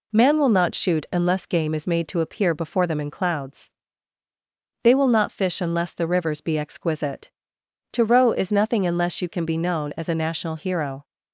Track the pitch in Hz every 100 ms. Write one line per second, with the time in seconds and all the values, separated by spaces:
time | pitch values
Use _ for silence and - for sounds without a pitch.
0 | _ 214 254 302 277 196 175 - - 160
1 | - 175 175 185 - 170 156 156 180 170
2 | 165 175 160 - 185 156 160 185 175 151
3 | 147 - 180 156 135 - - _ _ _
4 | _ _ _ _ _ _ _ _ 233 269
5 | 269 226 208 - 185 - 170 170 170 -
6 | 165 180 165 151 - 156 147 - 170 156
7 | 147 131 - _ _ _ _ _ _ -
8 | 214 247 254 - 190 208 214 214 180 175
9 | 175 - 175 180 160 160 175 170 151 -
10 | 165 165 160 165 170 160 185 180 143 135
11 | _ _ _